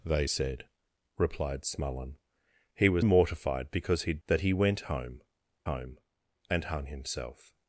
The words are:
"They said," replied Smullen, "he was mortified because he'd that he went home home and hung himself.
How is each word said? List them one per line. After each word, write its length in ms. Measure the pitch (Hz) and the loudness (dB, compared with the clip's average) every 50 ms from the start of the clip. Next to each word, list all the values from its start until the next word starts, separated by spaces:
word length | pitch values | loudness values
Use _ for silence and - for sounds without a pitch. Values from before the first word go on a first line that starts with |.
| _ | _
"They 240 | 82 78 76 73 | 0 2 2 2
said," 400 | 67 - - 69 65 65 62 - _ _ _ _ _ _ _ _ _ _ | 0 0 -2 -2 -2 -4 -8 -12 _ _ _ _ _ _ _ _ _ _
replied 480 | - 85 78 - - 76 69 69 67 - | 0 0 0 0 -4 -4 -4 -4 -6 -6
Smullen, 500 | - - - 71 69 65 65 65 65 71 _ _ _ _ _ _ _ _ _ _ _ _ | -6 -4 -4 -4 -4 -4 -6 -8 -10 -12 _ _ _ _ _ _ _ _ _ _ _ _
"he 140 | - 104 | 2 4
was 180 | 98 90 87 98 | 4 6 6 4
mortified 680 | 107 95 92 85 - 80 - - 69 65 65 67 - | 8 8 6 6 6 0 -4 -4 -4 -4 -4 -6 -4
because 340 | - 85 - - 90 82 - | -6 -6 0 0 -2 0 0
he'd 180 | 85 80 76 _ | -4 -4 -6 _
that 140 | - 85 80 | 0 0 2
he 120 | 90 95 | 2 0
went 380 | 95 92 101 101 101 - - - | 2 4 2 2 2 0 -4 -4
home 320 | 80 65 62 62 62 - _ _ _ _ _ _ _ _ _ | -4 -4 -4 -8 -12 -16 _ _ _ _ _ _ _ _ _
home 320 | 82 71 64 64 65 - - _ _ _ _ _ _ _ _ _ _ | -6 -6 -6 -6 -10 -14 -18 _ _ _ _ _ _ _ _ _ _
and 160 | 87 85 78 | -2 -2 -2
hung 200 | - 82 73 69 | -2 -6 -6 -6
himself. 680 | 65 69 67 67 - - - 62 60 60 _ - - _ _ _ | -6 -10 -10 -10 -8 -8 -8 -8 -8 -12 _ -20 -20 _ _ _